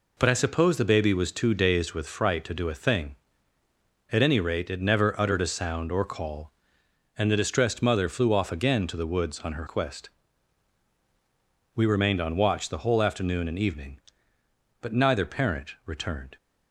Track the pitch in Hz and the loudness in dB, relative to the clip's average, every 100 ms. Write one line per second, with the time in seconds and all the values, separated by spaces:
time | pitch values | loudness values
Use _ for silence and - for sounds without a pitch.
0 | _ _ 123 123 139 - 175 151 107 107 | _ _ 2 2 0 2 2 2 4 4
1 | 104 92 87 - 117 101 92 87 82 85 | 4 2 0 0 0 2 4 4 0 -6
2 | 76 - 107 85 - 82 85 76 - 104 | -10 -2 0 0 -6 -4 -4 -2 0 0
3 | 71 69 _ _ _ _ _ _ _ _ | -4 -14 _ _ _ _ _ _ _ _
4 | _ 110 143 127 85 85 87 92 95 107 | _ 2 4 2 2 -2 -4 -4 0 2
5 | 104 - 104 95 87 - 87 82 80 90 | 2 2 0 2 0 -2 -4 -4 -2 -2
6 | 98 - 80 76 78 _ _ _ _ _ | -2 -6 -8 -8 -14 _ _ _ _ _
7 | _ - 107 104 98 - 120 - 120 113 | _ -2 0 2 0 2 0 2 2 2
8 | 90 - 120 101 92 85 131 123 90 82 | 0 0 2 2 0 -2 0 0 -2 -4
9 | 82 90 82 - 85 78 78 110 76 - | -2 -2 -2 -6 -8 -8 -6 -6 -6 -10
10 | - _ _ _ _ _ _ _ _ _ | -20 _ _ _ _ _ _ _ _ _
11 | _ _ _ _ _ _ _ - 110 101 | _ _ _ _ _ _ _ 0 2 4
12 | 101 95 80 85 104 87 - 90 113 113 | 2 2 -2 2 2 2 -4 -6 0 2
13 | 104 - 90 87 82 87 104 73 67 67 | 2 0 -2 -2 -4 -2 -2 -2 -14 -16
14 | - _ _ _ _ _ _ _ 117 113 | -20 _ _ _ _ _ _ _ -4 0
15 | 135 120 85 - 127 76 69 - - 80 | 2 2 -2 -2 -2 -2 -8 -16 -12 -8
16 | - 71 67 - _ _ _ | -6 -8 -10 -20 _ _ _